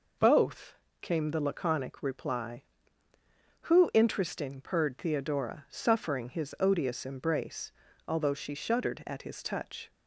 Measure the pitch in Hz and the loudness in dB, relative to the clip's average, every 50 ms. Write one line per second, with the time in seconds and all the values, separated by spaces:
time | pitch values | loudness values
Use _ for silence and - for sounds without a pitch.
0 | _ _ _ _ - 226 285 269 139 143 - - - - - _ _ _ _ _ | _ _ _ _ 6 6 8 6 4 2 -2 -14 -20 -20 -20 _ _ _ _ _
1 | - - 175 160 151 151 147 160 147 143 - - - 170 160 147 131 131 - - | -4 -2 -2 0 0 -2 -2 -2 -2 -2 -4 -2 0 0 0 0 -2 -6 -8 -6
2 | - 139 127 - - 151 127 120 117 117 120 131 _ _ _ _ _ _ _ _ | -6 -6 -6 -4 -4 -4 -2 -2 -4 -6 -10 -12 _ _ _ _ _ _ _ _
3 | _ _ _ _ _ _ _ _ _ _ _ _ - - 330 359 349 - - 226 | _ _ _ _ _ _ _ _ _ _ _ _ 0 4 6 6 6 6 6 6
4 | 226 214 - - 180 - - - 151 131 139 135 - - - 170 156 143 131 - | 6 6 4 0 -2 -2 -2 -6 -6 -6 -6 -10 -6 -2 0 2 2 2 -2 -2
5 | - 165 151 143 139 147 147 143 131 110 - 151 - _ - - - 240 226 214 | -2 0 0 0 0 0 -2 0 -2 -4 -6 -10 -14 _ -14 -2 2 2 2 2
6 | - - 143 131 117 127 - 170 151 - - _ 180 196 196 170 143 123 127 - | 2 -2 -2 -2 -4 -4 -4 -6 -6 -6 -2 _ 2 2 2 2 0 -2 -4 -4
7 | - 131 139 127 - 160 160 139 - - - - - - _ _ _ _ _ _ | -8 -8 -8 -2 0 0 0 0 -2 -4 -10 -12 -12 -14 _ _ _ _ _ _
8 | _ - 160 160 151 143 143 - - - 147 - - - 226 247 - 123 127 139 | _ -4 -2 0 2 0 0 0 -4 -8 -8 -8 -2 -2 -2 0 0 -2 -4 -4
9 | - - 139 - - - - - - - 202 170 - _ - - - - _ _ | -8 -10 -10 -8 -8 -10 -12 -10 -8 -6 -6 -6 -6 _ -12 -14 -16 -16 _ _
10 | _ | _